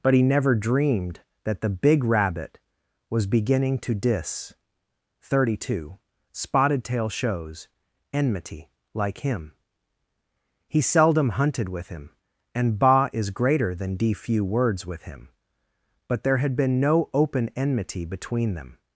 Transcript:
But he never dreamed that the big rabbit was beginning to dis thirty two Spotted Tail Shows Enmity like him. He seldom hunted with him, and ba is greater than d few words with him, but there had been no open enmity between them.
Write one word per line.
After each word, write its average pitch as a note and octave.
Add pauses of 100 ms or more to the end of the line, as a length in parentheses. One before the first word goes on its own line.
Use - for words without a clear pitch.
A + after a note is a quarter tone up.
But C3
he B2+
never C3
dreamed A2+ (220)
that G#2+
the A2
big C#3
rabbit G2+ (520)
was A2
beginning C3
to -
dis G#2 (680)
thirty B2
two E2+ (320)
Spotted C#3
Tail A#2+
Shows E2+ (440)
Enmity G#2 (220)
like G2+
him. F#2 (1120)
He D#3
seldom D#3
hunted B2
with F2
him, D2+ (460)
and A#2
ba C3+
is G#2+
greater B2
than F#2+
d G#2+
few A2
words G2+
with E2+
him, B1+ (800)
but A#2+
there C3+
had C3
been C3
no D3+
open C3+
enmity A#2
between G2
them. C2 (160)